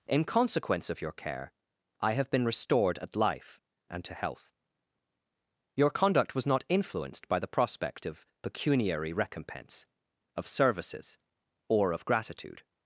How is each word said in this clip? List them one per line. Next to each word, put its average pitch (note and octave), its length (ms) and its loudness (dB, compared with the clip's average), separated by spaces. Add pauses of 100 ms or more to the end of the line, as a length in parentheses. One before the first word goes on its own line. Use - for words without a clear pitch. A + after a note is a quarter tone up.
In C#3+ 160 4
consequence D#3+ 640 0
of E2+ 120 -4
your D#2 100 -4
care, C2+ 420 -8 (460)
I A2 140 0
have C3 160 -2
been B2+ 160 2
restored A2+ 540 2
at - 160 -10
life G#2 460 -2 (280)
and F2+ 160 -8
to - 80 -10
health. - 380 -6 (1200)
Your C#3+ 140 6
conduct E3+ 460 2
was C3 100 0
not C3+ 220 2
influenced F#2 600 -2
by F2+ 120 2
the F#2 80 -2
prospect - 580 -2
of - 200 -8 (160)
pecuniary F#2+ 720 0
recompense, - 720 -6 (500)
of - 120 -4
services, - 680 0 (520)
or G2+ 240 4
of D#2+ 120 -6
gratitude. - 580 -4 (220)